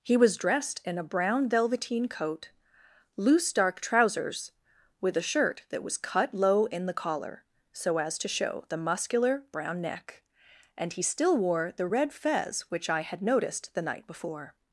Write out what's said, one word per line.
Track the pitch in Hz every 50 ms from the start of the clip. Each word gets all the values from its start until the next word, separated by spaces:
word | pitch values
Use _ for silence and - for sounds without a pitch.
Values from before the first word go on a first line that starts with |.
| _
He | - 240
was | 240 247 220 175
dressed | - - 175 226 285 277 - - - -
in | 185 175
a | 175 165
brown | - 196 180 180 196 226 269 277
velveteen | 233 240 226 226 226 254 240 - - 240 233 240
coat, | 240 - - 160 156 160 - - - _ _ _ _ _ _ - - _ _ _ _ _
loose, | - 196 247 302 339 330 - -
dark | 220 190 185 180 -
trousers, | - - 233 233 233 208 - 160 156 147 143 - - - _ _ _ _ _ _ _ _ _ _
with | - 190 180
a | 165
shirt | 170 - - 302 262 - - - - _
that | - - -
was | - -
cut | - - - - 180 233 - -
low | 190 190 190 196 208 214
in | - - 175 185
the | 185 175
collar, | - - 170 156 147 - - - - _ _ _ _ _ _
so | _ - - 185 165
as | 160 151 160 170 -
to | -
show | - - - - - - - - _
the | 165
muscular, | 160 165 165 175 - - - - 240 240 254 262 277 277 _
brown | - 156 156 151 170 180
neck, | 170 160 - - _ - - - _ _ _ _ _ - - - - _ _
and | - 170 175 -
he | -
still | 175 - - - 294 359 349
wore | 247 190 180 170 165 160 175 -
the | - 180
red | 180 208 247 294 294 -
fez | - - 302 302 - - - - - - _
which | 175 170 - -
I | 160 160
had | 160 - 175 170
noticed | 196 220 262 247 170 - - - - - _
the | 180
night | 165 151 120 - -
before. | - 165 - - 170 160 147 143 147 _ _ _ _